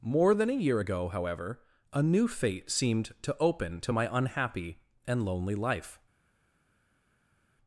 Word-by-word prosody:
More 160 - +6
than 220 +2 +2
a 265 +1 0
year 130 - +3
ago, 95 -4 -2
however, 90 +5 -5 0.3
a 145 +1 +1
new 190 +9 +5
fate 100 - -3
seemed 115 -2 +1
to 145 - -2
open 155 - 0
to 120 +4 -2
my 115 -1 +2
unhappy 125 - -2 0.3
and 120 -2 0
lonely 95 +1 -2
life. 120 +5 -3
120 Hz, 140 wpm, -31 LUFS, 95-140 Hz, 0.3 s, More